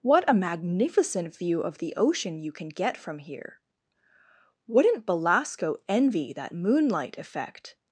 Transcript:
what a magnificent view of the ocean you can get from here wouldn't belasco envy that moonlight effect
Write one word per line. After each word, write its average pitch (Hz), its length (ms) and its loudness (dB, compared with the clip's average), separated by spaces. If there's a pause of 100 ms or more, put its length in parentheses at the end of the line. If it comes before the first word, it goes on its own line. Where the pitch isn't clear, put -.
what 302 260 6
a 285 60 4
magnificent 180 1040 0
view 170 260 -2
of 156 180 -4
the 156 180 -6
ocean 202 420 0
you 156 120 -8
can 156 180 -12
get 190 280 -4
from 151 220 -12
here 147 400 -14 (1080)
wouldn't 262 380 4
belasco 170 720 0 (120)
envy 202 440 0
that 139 220 -10
moonlight 190 640 0
effect - 580 -10 (160)